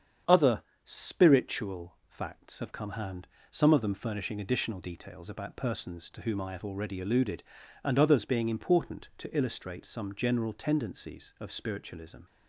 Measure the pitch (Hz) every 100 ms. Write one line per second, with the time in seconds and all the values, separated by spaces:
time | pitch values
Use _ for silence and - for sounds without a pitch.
0 | _ _ - 175 143 110 _ _ - -
1 | - - 170 135 - - 101 92 87 _
2 | _ - 85 - - - 113 - 104 104
3 | 98 92 - _ _ - 151 147 107 98
4 | 117 104 - 104 101 123 - 95 90 85
5 | - 87 87 104 101 - 127 110 - 87
6 | - - 113 101 95 92 104 98 104 92
7 | 92 123 117 85 _ - - - 143 127
8 | 147 135 - 120 113 110 - 175 - -
9 | - - - 156 127 - 92 90 - 117
10 | 101 98 123 120 113 104 - 151 107 -
11 | 78 - - _ 101 - 110 98 - 85
12 | 80 80 85 _